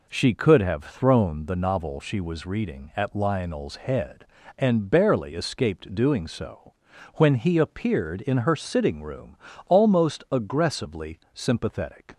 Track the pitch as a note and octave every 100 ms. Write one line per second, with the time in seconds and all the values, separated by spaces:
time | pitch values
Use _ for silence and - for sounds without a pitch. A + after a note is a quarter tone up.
0 | _ - C3+ F#2 D3+ D3 F#2 D2+ - -
1 | B2+ B2+ F#2+ D2+ D#2 F2+ F#2 F#2+ D#2 C#2+
2 | - G#2 E2 D#2+ F#2 G2+ G2 C#2 C#2 -
3 | G2+ G2+ G2+ G2 F2 D2+ D2 - - C3
4 | C#2+ - - _ - - C3 A#2 G2 D#3+
5 | G#3 B2 C#2+ D#2+ - - A#2+ F2+ - F#2+
6 | C3+ B2+ E2 - - G#2+ - _ _ -
7 | - - D#3 C3 D#3+ E3+ D3+ - A#3+ F#3
8 | D#2+ F#2 - C3 A#2+ D#3+ - B3 G3+ D#2
9 | D2+ C#2+ A2+ - - - - F#3 A3 F3+
10 | E3 - - C3 G2+ C3+ E3+ - E2+ D#2
11 | D#2 E2 _ - - A#2 - - D#2 -
12 | -